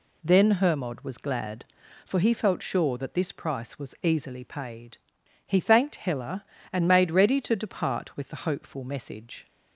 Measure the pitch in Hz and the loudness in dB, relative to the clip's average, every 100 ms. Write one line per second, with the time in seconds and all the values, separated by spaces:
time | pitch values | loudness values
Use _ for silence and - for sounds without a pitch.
0 | _ _ 156 185 214 185 185 147 123 120 | _ _ 4 6 6 4 2 2 -4 -6
1 | 139 127 143 127 110 110 - _ - - | -8 -8 -4 -4 -4 -10 -16 _ -20 -20
2 | _ 185 208 233 208 180 - 185 156 123 | _ 2 2 4 0 0 -2 0 0 -2
3 | 131 175 185 - 165 127 117 - 143 - | -4 -4 -4 -6 -6 -4 -8 -12 -12 -4
4 | 170 160 135 127 123 151 127 117 117 - | 0 0 -4 -12 -10 -10 -10 -12 -16 -20
5 | _ _ _ _ _ 190 - 226 285 - | _ _ _ _ _ 0 6 4 4 -4
6 | - 139 123 190 _ - - 185 170 185 | -4 -2 -4 -8 _ -20 -6 -2 4 4
7 | 180 170 208 269 - 214 202 - 151 120 | 4 4 4 2 -2 -4 -4 -4 -2 -2
8 | - - 135 - 165 143 - 139 127 135 | -6 -12 -10 -6 -4 -4 -6 -12 -8 -8
9 | - 110 117 - - _ _ | -8 -14 -14 -18 -20 _ _